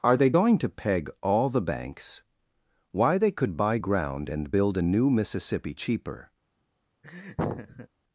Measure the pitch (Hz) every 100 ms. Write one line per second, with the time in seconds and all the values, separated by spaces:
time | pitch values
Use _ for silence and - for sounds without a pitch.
0 | 120 127 135 165 226 220 - - 110 92
1 | 73 - 95 104 131 123 82 64 62 -
2 | - - _ _ _ _ _ _ _ 90
3 | 123 185 214 190 120 78 104 113 90 98
4 | 73 69 73 76 73 98 101 92 87 101
5 | 135 117 104 95 - 98 - - - 110
6 | 73 57 - _ _ _ _ _ _ _
7 | - 175 190 - - 123 107 120 - _
8 | _